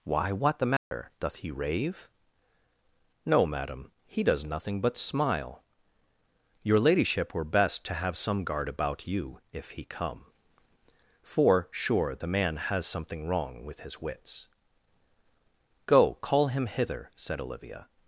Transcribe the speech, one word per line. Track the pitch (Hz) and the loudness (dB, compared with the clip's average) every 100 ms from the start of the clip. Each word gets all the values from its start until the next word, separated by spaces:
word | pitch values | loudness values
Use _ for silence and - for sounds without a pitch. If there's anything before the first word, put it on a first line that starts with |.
"Why, | - 76 92 | 0 0 0
what | 98 143 - | 0 0 2
the | |
matter? | 123 135 _ 60 - _ | 0 0 _ -10 -10 _
Doth | 73 - | -6 -4
he | 80 | -8
rave?" | 69 71 85 151 190 - _ _ _ _ _ _ _ _ _ _ _ - | -4 -2 0 -2 -6 -18 _ _ _ _ _ _ _ _ _ _ _ 2
"No, | 151 82 | 4 4
madam, | 71 67 65 67 _ _ | 0 -6 -8 -14 _ _
he | - | 0
does | 185 76 76 | 2 2 0
nothing | 76 - 101 | -6 -4 0
but | 120 - | 0 -2
smile. | - 139 147 85 62 - _ _ _ _ _ _ _ _ _ _ | -4 0 0 0 -4 -14 _ _ _ _ _ _ _ _ _ _
Your | 107 107 | 4 6
ladyship | 127 185 - - 85 | 6 4 2 0 -2
were | 87 | -4
best | 78 101 92 - - | 0 2 2 0 -6
to | 87 | -4
have | 92 85 | -4 -4
some | - 101 | -2 -2
guard | 87 73 71 | -2 -4 -4
about | 71 73 71 - | -2 -2 -2 -4
you | 98 69 62 _ | -4 -4 -12 _
if | 76 - | -12 -10
he | - | -14
come; | - - 80 60 - _ _ _ _ _ _ _ _ _ | -12 -6 -6 -6 -18 _ _ _ _ _ _ _ _ _
for, | - - 131 92 90 | -4 4 6 6 2
sure, | - - 110 76 | -6 0 2 2
the | 67 85 | -2 -2
man | 98 90 76 | 0 0 -2
has | - 95 - | -2 -2 -2
something | 90 80 82 78 | -4 -6 -8 -2
wrong | 90 69 58 | -2 -2 -8
with | 67 - | -12 -12
his | 69 - | -12 -8
wits." | 76 64 - - - _ _ _ _ _ _ _ _ _ _ _ _ _ - | -8 -8 -10 -10 -12 _ _ _ _ _ _ _ _ _ _ _ _ _ 6
"Go, | 139 78 | 6 6
call | - - 143 143 | 2 0 2 2
him | 131 123 | 0 -4
hither," | - 117 64 - - | -2 -2 -4 -10 -14
said | - 76 | -6 -6
Olivia. | 65 62 58 52 - _ | -6 -10 -12 -16 -16 _